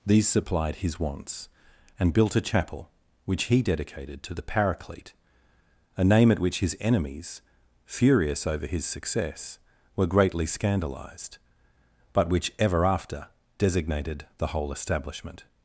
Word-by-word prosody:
These 105 +1 +5
supplied 80 -7 0
his 85 -3 -4
wants, 75 -4 -6 0.5
and 90 -3 +2
built 110 -3 +4
a - - +4
chapel, - - -2 0.4
which 95 -1 -1
he 125 +2 +4
dedicated 75 - -5
to - - -8
the - - -8
"Paraclete," - - -3 0.8
a 95 - +1
name 110 +4 +8
at 105 - +3
which 90 +4 -1
his 90 -5 -1
enemies, 85 - -2 0.4
furious 120 - +3
over 75 -1 -3
his - - -4
success, - - -4 0.4
were 95 -2 +2
greatly 90 -3 +3
scandalized, 85 -4 -4 0.7
but 85 - +3
which 90 -1 0
ever 90 -6 +3
after 95 -1 -2 0.3
designated 80 -6 -1
the - - -3
whole 75 -2 -4
establishment. 70 - -6
90 Hz, 135 wpm, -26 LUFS, 80-105 Hz, 0.8 s, name